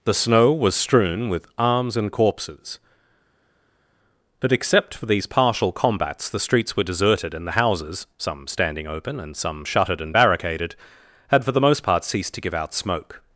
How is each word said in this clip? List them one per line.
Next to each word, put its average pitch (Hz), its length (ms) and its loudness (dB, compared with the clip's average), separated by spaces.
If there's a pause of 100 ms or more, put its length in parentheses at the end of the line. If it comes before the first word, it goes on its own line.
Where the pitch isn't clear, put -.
The - 120 0
snow 117 360 4
was 135 240 2
strewn 104 540 2
with 87 160 -4 (140)
arms 120 360 0
and 107 160 -2
corpses; - 680 -2 (1600)
but 127 100 0
except - 460 2
for - 100 -10
these 104 220 0
partial 117 420 2
combats 85 580 -2
the 104 120 -4
streets - 360 0
were 101 60 0
deserted, 90 520 0
and 82 120 -8
the 87 60 -6
houses, 87 640 0
some 71 300 -8
standing 78 400 -4
open, 87 340 -8
and 76 160 -12
some 76 300 -6
shuttered 92 340 0
and 80 160 -8
barricaded, 85 640 2 (540)
had 135 160 4
for 131 60 0
the 131 100 2
most 143 220 4
part 87 220 0
ceased - 300 -6
to - 60 -10
give 87 120 -4
out 80 220 -6
smoke. - 480 -6 (120)